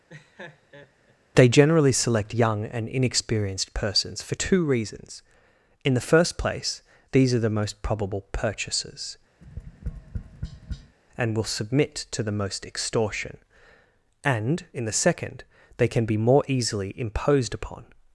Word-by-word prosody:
They 125 -2 +10
generally 145 +2 +6
select 115 -2 +1
young 110 -2 +1
and 115 -1 -7
inexperienced 110 -6 -1
persons - - 0
for - - -7
two 185 -3 +1
reasons. 120 -8 -4 0.6
In 135 -3 +3
the 120 - -2
first 165 +2 +4
place, - - -4 0.3
these 130 -2 +4
are - - +3
the 115 -1 0
most 105 -1 -4
probable 100 -2 -4
purchasers, - - -4 2.0
and 115 -3 -2
will 110 -2 -1
submit 130 +8 -1
to 120 - -3
the 110 - -5
most 100 -2 -5
extortion; - - -3 0.8
and, 140 - -1
in 120 -5 -6
the 110 -3 0
second, - - 0 0.3
they 120 -2 +3
can 115 0 0
be 110 -1 -1
more 125 +6 +4
easily 110 -7 -2
imposed 130 +1 0
upon. - - -12
115 Hz, 125 wpm, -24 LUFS, 105-130 Hz, 2.0 s, They